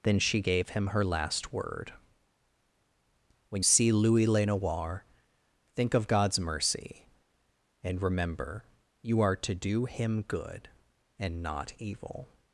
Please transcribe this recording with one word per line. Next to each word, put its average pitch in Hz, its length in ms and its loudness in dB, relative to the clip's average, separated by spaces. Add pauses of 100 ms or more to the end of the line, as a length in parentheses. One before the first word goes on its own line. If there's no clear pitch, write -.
Then 101 160 2
she - 220 0
gave 92 280 0
him 101 180 -2
her 101 180 0
last 80 480 -4
word: - 400 -8 (1600)
"When 98 140 -2
see 113 300 6
Louis 110 340 6
LeNoir, 95 760 0 (720)
think 123 200 0
of 113 140 2
God's 101 300 4
mercy, - 680 -4 (760)
and 92 200 -4
remember 90 600 -2 (380)
you 113 180 2
are 95 160 4
to - 180 -4
do 104 320 -2
him 110 360 -2
good - 460 -8 (500)
and 85 240 -4
not 78 360 -6
evil." 113 500 -10 (260)